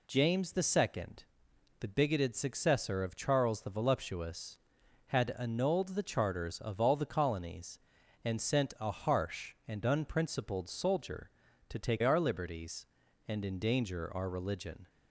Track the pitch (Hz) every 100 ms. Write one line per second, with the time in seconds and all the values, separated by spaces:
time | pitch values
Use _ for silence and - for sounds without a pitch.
0 | - 131 151 185 180 185 165 170 117 -
1 | - - - _ _ _ _ _ 110 101
2 | 147 151 131 - 139 - 170 135 - 95
3 | 92 - - 135 120 110 104 101 123 131
4 | - 90 85 82 - - _ _ _ _
5 | _ 135 117 - 120 117 135 175 185 190
6 | - - 104 87 85 - 110 95 117 147
7 | 147 156 143 101 85 87 - - _ _
8 | _ _ 117 113 - 143 135 - 110 -
9 | - 123 76 - - - - 107 117 147
10 | 147 160 165 - 110 95 90 - - 95
11 | - - - _ _ _ _ 110 - 113
12 | 120 160 156 90 85 82 82 - - _
13 | _ _ - 107 98 92 110 127 110 90
14 | 82 92 92 90 92 101 - 78 95 _
15 | _